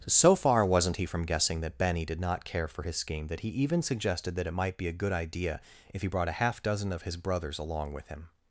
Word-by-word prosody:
So 180 +3 +10
far 115 - +5
wasn't 90 -2 +4
he 95 - -1
from 85 -1 -4
guessing 80 -1 +3
that 80 +1 -7
Benny 85 -3 0
did 80 +1 -6
not 90 0 -2
care 85 -3 -3
for - - -10
his - - -5
scheme 75 -1 -3
that 80 +1 -7
he 110 - -4
even 145 +9 +1
suggested 105 - -1
that 90 -2 -2
it - - -4
might 95 +2 -2
be 95 -1 -5
a 85 - -4
good 100 +4 -2
idea 85 -2 -3 0.3
if 95 - -7
he 100 - -1
brought 90 -2 -1
a 85 - -2
half 120 +3 0
dozen 105 -2 -1
of 90 0 -6
his 90 -3 -6
brothers 85 -5 -4
along 75 -1 -5
with 70 - -11
him. 75 +3 -14
90 Hz, 260 wpm, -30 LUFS, 80-100 Hz, 0.3 s, So